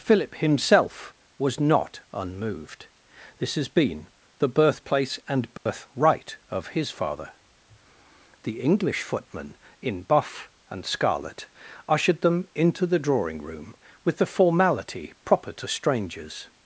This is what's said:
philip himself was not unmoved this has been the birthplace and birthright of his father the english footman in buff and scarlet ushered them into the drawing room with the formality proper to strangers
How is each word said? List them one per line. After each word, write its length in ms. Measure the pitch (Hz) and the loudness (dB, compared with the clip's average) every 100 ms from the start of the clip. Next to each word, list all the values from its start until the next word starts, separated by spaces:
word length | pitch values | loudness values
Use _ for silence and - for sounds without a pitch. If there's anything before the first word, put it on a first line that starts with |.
philip 320 | - 208 139 | 4 4 4
himself 800 | - 160 139 - 196 110 - - _ _ _ | -2 2 2 6 6 4 -6 -18 _ _ _
was 220 | 135 120 | -2 2
not 400 | 147 139 76 - _ | 2 2 0 -12 _
unmoved 760 | - 90 95 110 78 76 - - _ _ - - _ | -8 -8 -6 -6 -8 -12 -18 -20 _ _ -20 -20 _
this 160 | - | -4
has 160 | - 131 | -4 0
been 380 | - 127 76 76 _ _ _ | 0 0 -2 -12 _ _ _
the 80 | 139 | 0
birthplace 720 | 127 156 - - 139 135 - - | 4 4 2 -2 -2 0 -6 -2
and 260 | 139 113 | -2 -2
birthright 840 | - 110 - - 120 156 - - - _ | -6 -6 -6 -14 2 2 2 -6 -18 _
of 200 | 98 - | -8 -4
his 200 | 165 147 | -4 -4
father 440 | - 78 73 73 - _ _ _ - _ _ _ _ _ _ | -4 -4 -4 -12 -18 _ _ _ -20 _ _ _ _ _ _
the 200 | - 110 | -10 -2
english 420 | 127 196 160 - | 0 2 0 -2
footman 540 | - - - 82 73 - - _ | -4 -6 -6 -14 -12 -18 -20 _
in 220 | 131 95 | -6 -6
buff 480 | 92 151 - - - _ _ | 0 0 0 -14 -18 _ _
and 160 | 98 - | -12 -8
scarlet 640 | - 120 78 71 - - - - - - | -2 0 0 -6 -14 -20 -20 -20 -18 -2
ushered 340 | 151 - 165 | 0 2 2
them 280 | 175 175 185 | 2 0 -4
into 320 | 151 170 165 180 | 2 2 2 0
the 100 | 175 | 0
drawing 460 | 143 127 82 78 | 2 0 0 -6
room 320 | 73 78 76 - - - | -10 -12 -14 -18 -20 -4
with 140 | - - | -4 0
the 80 | |
formality 880 | 185 - 180 165 185 120 - 92 76 - | -2 4 6 6 4 2 -4 -10 -12 -14
proper 280 | - 196 - | 2 2 2
to 160 | - - | -10 -8
strangers 800 | - 156 127 95 80 78 - - _ | -2 0 0 -4 -8 -14 -14 -18 _